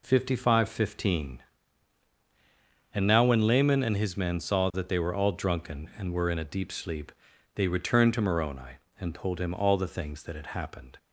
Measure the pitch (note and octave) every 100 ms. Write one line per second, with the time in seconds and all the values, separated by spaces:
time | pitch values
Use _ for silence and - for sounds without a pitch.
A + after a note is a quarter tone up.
0 | - C3 B2+ B2+ B2 A#2 G#2+ - G#2+ -
1 | G2+ E2+ C#2 A#1+ _ _ _ _ _ _
2 | _ _ _ _ _ _ _ _ _ G#2
3 | G2 A2 B2 A#2 A2 B2 C#3+ C#3 B2 G2+
4 | G#2 F#2+ F2+ F2 - G2 F#2 F#2 F2+ F2+
5 | E2+ F#2+ G2+ F2 F#2+ F2 - D2 D2+ -
6 | F#2 F2 F2 E2 D#2 G2 F#2 - F#2 D#2
7 | D2 _ _ _ _ - F#2 F2 - A#2+
8 | A#2 A2+ G2+ E2+ D#2 C2+ C2 - _ _
9 | F2+ D#2 F#2+ F2+ F2+ F2 G2+ G2 F#2 -
10 | D2+ D2 - D#2 D#2 F#2 D#2 - C2 -
11 | _